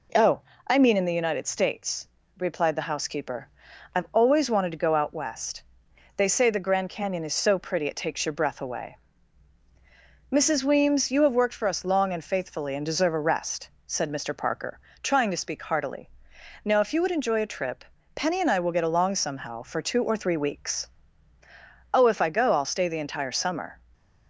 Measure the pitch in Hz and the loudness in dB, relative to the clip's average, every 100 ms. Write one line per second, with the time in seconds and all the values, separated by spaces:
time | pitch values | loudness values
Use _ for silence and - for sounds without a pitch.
0 | _ - 214 139 _ - - 269 254 202 | _ 4 4 4 _ -16 0 6 6 6
1 | 180 170 165 139 - - 180 - - - | 2 0 0 -2 -4 0 0 0 -8 -8
2 | - _ _ - 180 - 165 156 151 147 | -12 _ _ -6 -6 0 0 0 -4 -6
3 | - 147 139 123 - _ - - - 185 | -4 -8 -6 -10 -10 _ -20 -20 -6 -6
4 | 175 226 240 302 262 214 185 165 160 156 | 0 4 6 4 4 0 0 0 2 2
5 | 147 160 127 113 - - - - _ _ | 0 -4 -8 -8 -12 -12 -18 -20 _ _
6 | - - 196 - 240 208 185 190 185 - | -14 -2 0 4 2 2 0 0 -2 -6
7 | 202 175 156 - 214 190 - 175 147 - | -4 -4 -4 0 2 2 0 -4 -4 -4
8 | 165 - 165 147 147 - 131 117 110 - | -6 -4 -6 -2 -2 -2 -8 -8 -10 -16
9 | _ _ _ _ _ _ _ _ _ - | _ _ _ _ _ _ _ _ _ -20
10 | - - _ 277 277 294 269 294 285 285 | -20 -20 _ 0 2 0 2 4 4 2
11 | - 269 302 240 247 - 208 175 180 190 | 0 2 4 4 0 0 -2 -2 0 2
12 | 196 175 - 190 180 160 143 139 147 160 | 2 -2 -2 -4 -2 -6 -4 -4 -4 0
13 | 180 156 151 151 - - - _ - - | 0 2 0 0 -4 -10 -12 _ -10 -4
14 | 156 147 - 143 123 - - - - - | -4 -4 -6 -4 -4 -4 -8 -12 -20 -10
15 | - 269 220 170 - 156 - 156 139 - | 0 2 2 -2 -6 -10 -2 -2 -2 -8
16 | - - - - - - 208 208 208 320 | -16 -20 -20 -20 -20 -10 0 2 2 0
17 | 359 339 240 220 214 - 127 127 - _ | 0 -2 0 -2 -2 -6 -8 -8 -16 _
18 | _ - 302 359 339 196 175 170 165 165 | _ -4 -2 0 2 2 2 0 0 2
19 | 185 190 147 135 117 117 - - - 240 | 2 0 -4 -6 -10 -12 -6 -6 -2 0
20 | 240 214 180 165 143 147 - - - _ | 0 -2 0 0 -2 -4 -8 -8 -8 _
21 | _ _ _ _ - - - - _ 262 | _ _ _ _ -20 -20 -20 -20 _ 4
22 | 240 202 165 170 247 160 139 - 180 160 | 4 4 0 2 2 2 0 -2 -2 -2
23 | 147 156 135 - 180 160 80 - - _ | -6 -6 -4 -2 -2 -4 -8 -14 -20 _
24 | _ _ | _ _